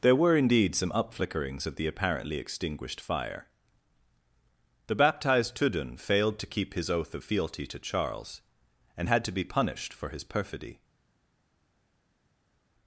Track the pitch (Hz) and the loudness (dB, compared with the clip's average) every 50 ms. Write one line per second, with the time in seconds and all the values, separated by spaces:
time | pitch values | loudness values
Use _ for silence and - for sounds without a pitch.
0 | - 123 127 139 170 175 165 156 135 120 120 117 104 90 - - 95 85 - 113 | 8 6 6 6 6 6 6 6 6 6 6 6 6 4 2 0 -2 0 0 -2
1 | - - - - 95 - - 82 71 67 67 69 - 80 71 - 80 78 - - | -2 -2 -2 -4 -4 -2 -2 -4 -4 -4 -6 -6 -6 -6 -4 -2 -4 -4 -2 -2
2 | 101 92 80 65 - 78 78 69 - - - - - 78 76 - - - - - | -2 -2 -2 -2 -4 -4 -6 -6 -6 -8 -8 -6 -6 -6 -6 -6 -8 -10 -10 -12
3 | - - 85 71 60 53 50 - - _ _ _ _ _ _ _ _ _ _ _ | -4 -4 -4 -2 -2 -6 -8 -10 -14 _ _ _ _ _ _ _ _ _ _ _
4 | _ _ _ _ _ _ _ _ _ _ _ _ _ _ _ _ _ - 107 107 | _ _ _ _ _ _ _ _ _ _ _ _ _ _ _ _ _ -6 2 4
5 | 143 151 151 - - 139 131 123 113 - - - 143 135 95 80 67 62 58 - | 4 4 4 2 2 4 4 4 2 0 0 0 0 2 2 0 -4 -4 -10 -12
6 | - - 101 101 107 110 107 - - - - 104 95 - - 92 82 85 87 85 | 0 2 2 4 4 2 0 -4 -12 -6 -4 -4 -4 -2 -4 -4 -2 0 0 -2
7 | 80 - - 71 - - 107 98 85 78 - - 69 - - - - - - 92 | -2 -4 -8 -12 -4 -2 0 0 0 -2 -4 -8 -10 -8 -10 -12 -8 -4 -2 -2
8 | 82 62 53 55 55 - - - _ _ _ _ _ _ _ _ _ _ _ - | -2 -2 -4 -8 -10 -12 -16 -16 _ _ _ _ _ _ _ _ _ _ _ -4
9 | 87 85 120 120 117 107 90 95 87 - - 87 82 80 - - - - - - | 0 2 2 2 2 0 -2 -2 -4 0 0 0 0 0 -4 -8 -10 -12 -10 -10
10 | - 76 80 73 - _ - 107 95 - - - 80 - - _ _ _ _ _ | -10 -8 -8 -10 -12 _ -4 -6 -4 -4 -8 -10 -10 -12 -14 _ _ _ _ _
11 | _ _ _ _ _ _ _ _ _ _ _ _ _ _ _ _ _ _ _ _ | _ _ _ _ _ _ _ _ _ _ _ _ _ _ _ _ _ _ _ _
12 | _ _ _ _ _ _ _ _ _ _ _ _ _ _ _ _ _ | _ _ _ _ _ _ _ _ _ _ _ _ _ _ _ _ _